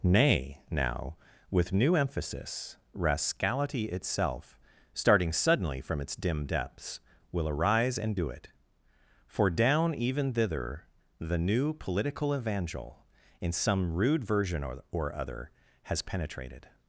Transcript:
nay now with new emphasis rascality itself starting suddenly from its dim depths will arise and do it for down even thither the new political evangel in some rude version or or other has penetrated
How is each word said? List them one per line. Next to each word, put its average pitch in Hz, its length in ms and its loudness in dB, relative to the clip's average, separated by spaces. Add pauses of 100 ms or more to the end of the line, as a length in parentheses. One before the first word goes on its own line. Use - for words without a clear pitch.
nay 87 680 4
now 64 440 -2 (360)
with 92 220 2
new 135 240 4
emphasis - 800 -4 (160)
rascality 104 920 -2
itself 82 720 -4 (360)
starting 92 400 4
suddenly 87 480 0
from 73 200 -4
its - 140 -8
dim 78 320 -2
depths - 540 -6 (320)
will 80 160 0
arise 110 500 2
and 110 160 -2
do 90 160 0
it - 220 -12 (760)
for 101 220 2
down 139 460 2
even 131 400 0
thither 76 500 -2 (340)
the 82 200 0
new 113 340 2
political 143 640 -2
evangel 92 720 -4 (340)
in 85 120 0
some 92 420 0
rude 127 300 2
version 92 400 0
or 64 260 -8
or 76 240 -2
other 62 360 -6 (320)
has - 200 -4
penetrated 65 640 -8 (220)